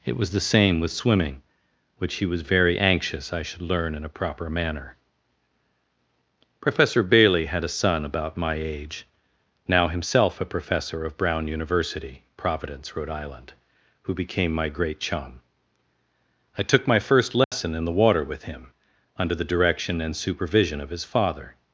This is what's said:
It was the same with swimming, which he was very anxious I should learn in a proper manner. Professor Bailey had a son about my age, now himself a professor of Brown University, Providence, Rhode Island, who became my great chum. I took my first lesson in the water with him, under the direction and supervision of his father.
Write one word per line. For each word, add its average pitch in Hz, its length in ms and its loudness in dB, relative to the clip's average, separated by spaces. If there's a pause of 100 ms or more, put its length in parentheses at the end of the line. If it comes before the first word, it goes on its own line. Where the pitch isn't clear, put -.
It 120 140 -4
was 90 140 -2
the 98 80 0
same 98 400 4
with 82 120 -2
swimming, 85 520 0 (560)
which 92 160 -4
he 104 100 -2
was 87 160 -2
very 90 380 4
anxious 90 560 0
I 82 80 -4
should 87 200 -10
learn 82 320 -2
in 76 100 -8
a 80 60 -10
proper 82 380 -6
manner. 80 480 -4 (1700)
Professor 135 420 2
Bailey 92 420 6
had 82 200 -2
a - 80 -6
son 82 320 0
about 78 320 -4
my 80 160 -2
age, 76 520 -8 (600)
now 87 200 4
himself 90 520 2
a 92 60 -4
professor 82 580 -4
of 78 140 -8
Brown 80 300 0
University, 78 760 -4 (160)
Providence, 73 580 -6
Rhode 76 140 -6
Island, 71 420 -10 (520)
who 95 100 -4
became 87 380 -2
my 80 180 -2
great 78 320 -4
chum. 67 400 -6 (1160)
I - 40 -4
took - 260 2
my 113 120 6
first 127 360 2
lesson 120 380 0
in 82 100 -4
the 85 80 -2
water 92 320 4
with 69 200 -8
him, 65 280 -12 (460)
under 87 180 0
the 82 80 -4
direction 85 560 0
and 80 160 -4
supervision 87 640 0
of 73 100 -10
his 85 140 -10
father. 82 520 -2 (180)